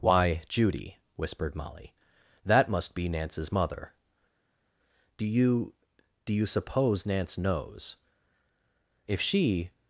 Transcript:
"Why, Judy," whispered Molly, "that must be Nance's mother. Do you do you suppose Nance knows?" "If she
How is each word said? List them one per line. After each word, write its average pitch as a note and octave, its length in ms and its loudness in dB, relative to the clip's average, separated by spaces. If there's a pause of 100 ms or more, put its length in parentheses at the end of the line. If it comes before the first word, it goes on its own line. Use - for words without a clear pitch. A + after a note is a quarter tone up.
"Why, F2+ 480 4
Judy," - 480 0 (180)
whispered D#2 400 -6
Molly, - 380 -10 (500)
"that G#2+ 280 4
must F2+ 240 0
be F2 120 -2
Nance's D#2+ 460 -4
mother. F2+ 400 -2 (1300)
Do A2 80 -4
you A#2+ 500 2 (500)
do G#2+ 80 -2
you G#2+ 120 2
suppose G#2+ 600 0
Nance G2 320 -2
knows?" F2 580 -4 (1120)
"If G2 140 -2
she G#2 500 2 (180)